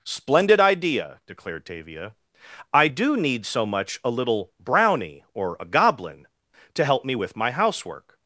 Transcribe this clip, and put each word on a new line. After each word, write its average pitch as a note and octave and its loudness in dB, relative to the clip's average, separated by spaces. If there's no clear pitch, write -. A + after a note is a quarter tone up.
"Splendid F#3+ 4
idea," E3 0
declared E2+ -10
Tavia, E2 -14
"I D3+ 6
do A3 0
need B2+ -2
so A2+ -2
much G2 -4
a B2 -2
little A#2 -2
Brownie C3 0
or F#2 -4
a - -12
goblin F#2 0
to D#3+ 0
help C3+ 0
me C3 -4
with G2 -4
my A2 -2
housework. C3 -6